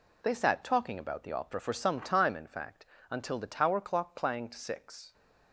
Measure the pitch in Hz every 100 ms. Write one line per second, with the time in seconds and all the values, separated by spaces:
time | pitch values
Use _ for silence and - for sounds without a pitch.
0 | _ _ 220 233 156 95 - 247 233 95
1 | 76 73 - 73 - 92 - 113 190 139
2 | - 185 170 85 78 - 73 _ - -
3 | - 127 - 127 104 - 160 196 196 175
4 | 175 - 143 120 117 - - - - -
5 | - _ _ _ _